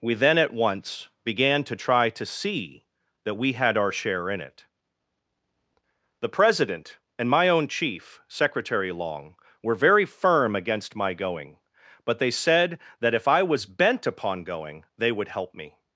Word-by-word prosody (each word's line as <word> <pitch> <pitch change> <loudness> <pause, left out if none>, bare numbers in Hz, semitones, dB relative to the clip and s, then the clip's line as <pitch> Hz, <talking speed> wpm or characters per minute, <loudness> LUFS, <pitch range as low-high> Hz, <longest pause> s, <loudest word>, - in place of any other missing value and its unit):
We 115 +1 -1
then 155 +9 +5
at 155 - +3
once 115 -4 -3
began 135 +5 +2
to - - -7
try 120 -3 +3
to 110 - -9
see 195 - -6 0.4
that 105 - -4
we 130 +5 0
had 125 -3 +2
our 100 -2 +1
share - - -3
in - - -4
it. - - -17 1.6
The - - -3
President - - +1 0.2
and 120 0 -1
my 175 +7 +5
own 165 -4 +3
chief, - - -5
Secretary 95 -1 -1
Long, 80 -5 -9 0.3
were 115 +1 -1
very 205 - +6
firm 160 - +2
against 105 +2 -4
my 100 -3 -2
going, 85 -5 -7 0.5
but - - -1
they 125 -2 +1
said 170 +5 +3 0.2
that 115 0 +1
if 115 +3 0
I 140 - +6
was 145 - -1
bent 220 - +2
upon 90 -2 -4
going 80 -1 -10
they 115 0 +2
would 105 -3 -5
help 95 -4 -8
me. 75 - -16
115 Hz, 165 wpm, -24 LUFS, 95-140 Hz, 1.6 s, very